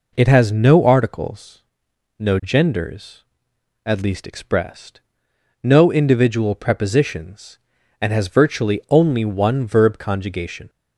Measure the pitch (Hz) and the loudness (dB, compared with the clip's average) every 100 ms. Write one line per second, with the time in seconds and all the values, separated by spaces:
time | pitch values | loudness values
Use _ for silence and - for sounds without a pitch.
0 | _ - 123 131 110 107 120 165 123 131 | _ -2 4 4 2 2 4 4 4 2
1 | 113 - 85 104 - _ _ _ _ _ | 0 -8 -12 -12 -20 _ _ _ _ _
2 | _ _ 107 95 92 131 170 98 82 - | _ _ -2 -2 0 0 0 -2 -8 -12
3 | - - _ _ _ _ _ _ 110 104 | -20 -20 _ _ _ _ _ _ -6 -4
4 | 98 92 - - - 95 90 - - _ | -4 -6 -12 -20 -4 -4 -4 -16 -20 _
5 | _ _ _ _ _ _ 123 143 165 151 | _ _ _ _ _ _ 2 4 4 2
6 | 143 120 123 113 107 104 - 107 101 123 | 2 4 4 0 -4 -4 -4 -4 0 -2
7 | 143 85 85 101 - _ _ _ _ _ | -2 -8 -14 -20 -20 _ _ _ _ _
8 | 107 110 92 - 147 - 107 101 _ 147 | -4 -2 0 0 0 0 -4 -4 _ 2
9 | 170 120 110 98 104 135 117 113 110 - | 2 -2 -4 -2 -2 -2 0 2 2 0
10 | - 98 95 90 87 - - _ _ | -8 -6 -6 -8 -10 -14 -20 _ _